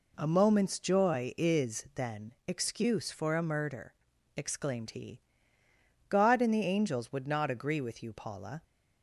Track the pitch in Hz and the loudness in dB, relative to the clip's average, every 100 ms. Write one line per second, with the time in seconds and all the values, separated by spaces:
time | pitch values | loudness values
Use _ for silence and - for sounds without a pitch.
0 | _ - 156 175 214 208 196 - - 190 | _ -6 2 4 6 6 2 -2 2 4
1 | 190 135 123 - 170 160 123 110 - - | 4 0 -4 -2 2 2 0 -6 -10 -6
2 | 120 107 107 _ - 180 - - 233 202 | -6 -6 -12 _ -10 -4 -6 0 0 0
3 | - - 156 160 165 151 151 127 - _ | -2 -4 -2 0 0 -2 -2 -6 -14 _
4 | _ _ _ - - - 147 120 110 127 | _ _ _ -10 -8 -4 -4 -4 -6 -10
5 | 113 - _ _ _ _ _ _ _ _ | -12 -16 _ _ _ _ _ _ _ _
6 | _ 202 214 247 233 220 180 202 214 127 | _ 4 6 6 4 2 2 2 2 0
7 | 113 139 131 151 151 120 135 156 120 - | -2 -6 -2 -2 0 -2 -2 -2 -4 -8
8 | 117 107 113 98 98 151 _ _ _ _ | -12 -10 -10 -10 -10 -12 _ _ _ _